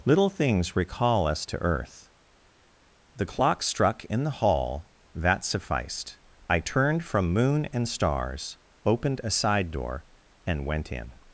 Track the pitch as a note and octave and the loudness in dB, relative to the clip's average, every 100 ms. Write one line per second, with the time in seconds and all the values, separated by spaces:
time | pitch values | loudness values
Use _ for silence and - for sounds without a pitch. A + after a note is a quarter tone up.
0 | B2 E3 G3 - C#3+ G2 F2 - E2+ - | 6 4 4 2 2 2 2 0 -2 0
1 | A#2+ A2+ D#2 D2+ - - F2 C#2+ A#1+ - | 2 2 2 -2 -4 -2 0 0 -4 -14
2 | - _ _ _ _ _ _ _ _ _ | -20 _ _ _ _ _ _ _ _ _
3 | _ - F#2+ - C3+ F3 - - G2+ - | _ -8 -6 0 0 0 -4 2 2 2
4 | - A2 D3 - G#2+ D2+ B1 C#2+ - _ | -4 -2 -2 2 2 4 0 -6 -10 _
5 | _ F2+ E2+ F#2+ - G2+ - B1+ B1 - | _ -2 2 2 0 -6 -2 -4 -4 -10
6 | - - - - - F2 - C3 C#3 D#3+ | -12 -18 -20 -20 0 0 2 0 2 0
7 | E3+ G#2 F2 G2 C3 D3 D3+ B2 A#2 - | 0 0 2 2 2 2 -2 -4 -4 0
8 | F2 C#2 B1+ C2 - - _ _ G#2 A2+ | 0 0 -4 -8 -12 -16 _ _ 0 2
9 | C#3+ C3+ A2 - G#2+ G#2 F2 D2+ B1 B1+ | 0 -2 -2 -2 0 0 0 -4 -6 -8
10 | - - _ _ - D#2 C#2 D#2 D2+ B1+ | -12 -20 _ _ -4 -2 0 -2 -2 -8
11 | A#1+ - - | -10 -16 -20